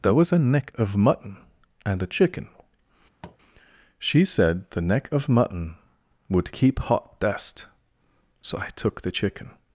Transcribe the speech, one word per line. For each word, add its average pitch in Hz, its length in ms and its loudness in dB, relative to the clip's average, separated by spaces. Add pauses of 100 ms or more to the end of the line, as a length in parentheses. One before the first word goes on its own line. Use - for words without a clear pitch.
"There 101 120 2
was 165 180 4
a 175 60 4
neck 143 400 2
of 101 180 0
mutton 101 400 0 (480)
and 95 160 0
a 92 60 -2
chicken. - 420 -2 (1500)
She - 240 2
said 87 500 2
the - 100 -4
neck 92 300 -2
of 143 160 -2
mutton 90 480 0 (540)
would - 240 0
keep 135 280 2
hot - 420 -4
best, - 460 -6 (760)
so - 180 -6
I - 100 -10
took - 340 -6
the 92 80 -4
chicken. - 460 -6 (180)